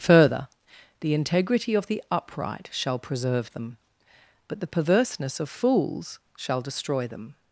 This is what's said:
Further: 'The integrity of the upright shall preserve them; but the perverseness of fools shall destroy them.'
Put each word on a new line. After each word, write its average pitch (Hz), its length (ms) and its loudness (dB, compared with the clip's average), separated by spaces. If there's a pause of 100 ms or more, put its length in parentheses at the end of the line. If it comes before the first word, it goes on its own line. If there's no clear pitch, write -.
Further: 135 420 6 (540)
'The 151 120 0
integrity 185 600 0
of 202 140 0
the 214 220 -4
upright - 640 -6
shall 127 260 -4
preserve 123 540 -4
them; 117 240 -10 (720)
but 202 120 -8
the 165 80 -6
perverseness 170 720 0
of 147 100 -6
fools - 720 0 (160)
shall 127 260 -4
destroy 131 460 -4
them.' 117 260 -14 (180)